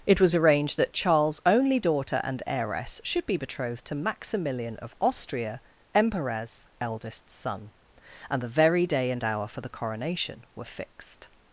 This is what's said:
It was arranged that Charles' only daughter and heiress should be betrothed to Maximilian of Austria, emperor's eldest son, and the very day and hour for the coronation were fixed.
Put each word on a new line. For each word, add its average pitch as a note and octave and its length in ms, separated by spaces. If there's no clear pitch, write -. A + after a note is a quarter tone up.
It F#3 140
was F3+ 140
arranged D3+ 440
that - 160
Charles' D#3 520
only C4 340
daughter D3 440
and C3 240
heiress A#2+ 560
should - 220
be F#3+ 120
betrothed B2 520
to D3+ 80
Maximilian C#3+ 800
of - 240
Austria, B2 600
emperor's D3+ 720
eldest A2+ 500
son, G#2+ 400
and C3+ 100
the A#2 80
very E3 380
day C3 240
and B2 140
hour G#2+ 240
for - 120
the - 80
coronation A#2+ 760
were A2+ 100
fixed. - 640